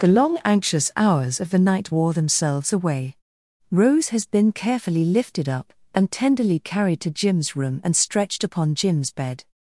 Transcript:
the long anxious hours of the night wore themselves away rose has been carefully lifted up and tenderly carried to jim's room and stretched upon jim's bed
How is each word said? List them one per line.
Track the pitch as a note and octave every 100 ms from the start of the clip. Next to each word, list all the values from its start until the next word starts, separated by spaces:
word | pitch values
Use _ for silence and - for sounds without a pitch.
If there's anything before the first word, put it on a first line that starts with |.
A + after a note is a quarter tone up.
the | F3+
long | G#3 D4 E4+
anxious | G#3 G#3 - D#3+ - -
hours | G#3+ D#3 B2+ B2+
of | E3+
the | F#3
night | F#3+ F#3+ G3
wore | D#3+ D#3+
themselves | E3 D#3 - D#3 C#3+ C#3+
away | G3+ F3 C3+ C3 - _ _ _ _ _
rose | F3+ A#3 D4+ D#4
has | A3+ -
been | G#3 G#3+
carefully | - G#3+ B3 - E3
lifted | E3 G#3 B3 - C#3
up | C3 - _ _
and | F#3+ F#3+
tenderly | - C4+ C4 A3 D#3+
carried | - F#3 G3 D#3+
to | E3
jim's | D3+ G3+ F3+ D3+ C#3
room | C3+ C3
and | - E3+
stretched | - G#3 G3+ -
upon | G3 - D#3 D3+
jim's | G3 D#3 C3+
bed | - C3 B2+ _ _